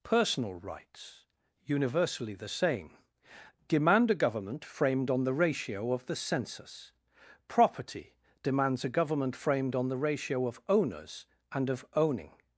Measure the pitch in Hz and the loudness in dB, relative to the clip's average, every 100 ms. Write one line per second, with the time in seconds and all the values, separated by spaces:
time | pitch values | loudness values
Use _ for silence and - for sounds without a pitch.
0 | - 233 220 - 110 90 92 78 - - | 4 2 4 0 -2 -6 -10 -12 -14 -20
1 | - - _ _ _ _ - 143 135 147 | -20 -20 _ _ _ _ -4 0 2 2
2 | 170 - 113 98 104 - 175 117 78 - | 0 -2 -6 -6 -10 0 0 0 -6 -18
3 | _ _ _ - - _ _ 156 156 208 | _ _ _ -20 -20 _ _ 4 6 6
4 | 233 170 135 110 98 139 - - 139 131 | 4 4 2 0 -6 -8 -10 0 2 2
5 | 127 127 131 135 170 143 - 101 120 127 | 2 2 2 2 0 0 -6 -4 -2 -2
6 | - 165 - 156 104 - - - - _ | -4 -8 -2 -2 -4 -12 -16 -18 -20 _
7 | _ _ - - - - 220 - 127 90 | _ _ -20 -20 -2 4 4 4 -10 -12
8 | - _ _ _ 143 135 135 127 135 120 | -14 _ _ _ -2 2 2 0 0 0
9 | 151 147 131 127 - 139 135 127 127 131 | 0 0 -2 -2 0 0 0 -2 -2 -2
10 | 151 143 - 131 127 - - 208 147 78 | -2 -2 -2 -2 -2 -4 0 2 2 -4
11 | 78 - - _ _ 139 131 127 - 151 | -12 -18 -18 _ _ -4 -2 -4 -2 2
12 | 156 117 78 - _ | 2 0 -8 -20 _